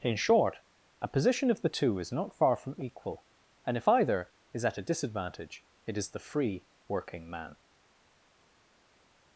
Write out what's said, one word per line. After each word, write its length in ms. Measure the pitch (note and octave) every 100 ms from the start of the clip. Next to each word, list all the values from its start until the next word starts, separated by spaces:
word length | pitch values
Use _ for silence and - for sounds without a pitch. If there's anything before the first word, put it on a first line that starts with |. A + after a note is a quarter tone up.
In 140 | C3
short, 420 | A2 - A3+ G#2+ - _ _ _ _
a 60 | A#2+
position 440 | C3+ F#3+ B3+ C4
of 100 | -
the 80 | E3+
two 300 | - C3+ F#2+
is 140 | F2
not 240 | B2+ G3+ -
far 200 | C#3+ A#2
from 200 | - -
equal, 480 | C3 - - E2 _ _ _ _ -
and 100 | A#2+
if 120 | F#3+
either 440 | B3+ G3 G2 F2+ _ _
is 100 | A#2
at 140 | A#2 -
a 40 |
disadvantage, 840 | - E3+ A#2+ G#2+ F2+ - E2 - _ _ -
it 120 | G#2
is 120 | G2
the 100 | G#2
free 480 | - D3+ B2 F#2 _ _ -
working 420 | G2 - F2 E2
man. 260 | E2+ E2 - _ _ _ _ _ _ _ _ _ _ _ _ _ _ _ _ _